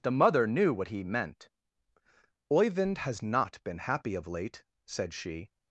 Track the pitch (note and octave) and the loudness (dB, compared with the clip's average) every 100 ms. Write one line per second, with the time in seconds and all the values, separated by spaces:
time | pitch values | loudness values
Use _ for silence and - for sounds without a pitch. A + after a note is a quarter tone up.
0 | C3 C3 G3+ D3+ A2 C3 G3 G2+ F#2+ G#2+ | 0 4 6 6 2 4 2 2 -4 -4
1 | F2+ A#2+ F2 - - _ _ _ _ _ | -4 -4 -4 -10 -20 _ _ _ _ _
2 | _ _ _ _ _ D3+ A3+ F3+ F#3+ F#3+ | _ _ _ _ _ 2 4 2 -2 -2
3 | - G#2+ G#2+ A#2+ G2+ - - E2+ - C#3+ | -4 -4 -2 0 -2 -6 -10 -6 -4 -4
4 | A#2+ F#2 E2 E2+ G2+ - _ _ - - | -2 -6 -6 -6 -6 -10 _ _ -10 -6
5 | F2+ - F2+ D#2+ F#2+ _ _ | -6 -6 -8 -10 -12 _ _